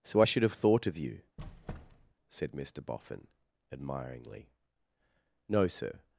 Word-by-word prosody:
'So 105 - +4
I 110 - +11
should 125 +1 +4
have 110 -4 +5
thought 110 +3 +4
of 90 -5 -2
you!' 75 -5 -8 1.1
said - - -7
Mister 70 -1 -9
Boffin, - - -11 0.4
admiringly. 65 -2 -10 1.0
'No, 105 -3 +4
sir. - - -7
90 Hz, 125 wpm, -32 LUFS, 70-105 Hz, 1.1 s, I